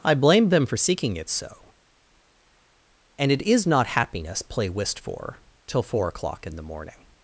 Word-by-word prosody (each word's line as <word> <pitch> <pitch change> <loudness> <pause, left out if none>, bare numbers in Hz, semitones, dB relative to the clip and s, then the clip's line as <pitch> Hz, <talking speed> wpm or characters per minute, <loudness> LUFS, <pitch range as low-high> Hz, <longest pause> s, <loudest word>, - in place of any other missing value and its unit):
"I 155 -1 +4
blame 165 +11 +6
them 170 -7 +4
for 115 -2 -3
seeking 155 - +1
it 80 - -10
so. - - -6 1.4
And 140 -1 +2
it 140 - +2
is 230 -1 +3
not 140 -7 +3
happiness 95 -7 -3
play 105 -5 -5
whist 100 +2 -3
for, - - -12 0.3
till - - -1
four - - -3
o'clock - - -9
in 80 - -11
the 80 - -13
morning." 80 0 -15
130 Hz, 175 wpm, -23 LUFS, -, 1.4 s, blame